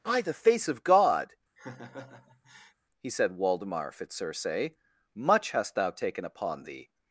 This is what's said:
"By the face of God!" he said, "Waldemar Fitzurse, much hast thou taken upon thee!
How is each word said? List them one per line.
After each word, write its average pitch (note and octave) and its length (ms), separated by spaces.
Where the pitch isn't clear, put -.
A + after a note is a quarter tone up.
"By B3 180
the F3 120
face A3+ 340
of C#3 160
God!" E3+ 520
he B2+ 100
said, G2 260
"Waldemar F2+ 540
Fitzurse, F2+ 880
much F3 380
hast A2+ 240
thou F#2+ 160
taken F#2 340
upon D#2+ 380
thee! C2+ 280